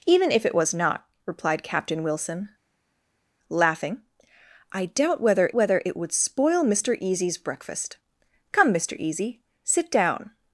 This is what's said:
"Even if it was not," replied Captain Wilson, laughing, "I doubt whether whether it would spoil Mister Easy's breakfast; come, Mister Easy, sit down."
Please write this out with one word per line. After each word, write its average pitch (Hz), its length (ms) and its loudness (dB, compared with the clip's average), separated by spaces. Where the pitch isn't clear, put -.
"Even 359 240 4
if 220 160 2
it - 80 -2
was 165 180 2
not," 170 320 -2
replied 160 340 -4
Captain 156 400 -4
Wilson, 165 480 -6
laughing, 165 540 0
"I 190 140 -6
doubt 285 380 0
whether 202 320 4
whether 202 300 2
it 185 120 -4
would 170 140 -6
spoil 320 540 2
Mister 220 360 0
Easy's 180 380 -2
breakfast; - 600 -8
come, 330 220 4
Mister - 260 -2
Easy, 185 420 -4
sit - 300 0
down." 175 400 0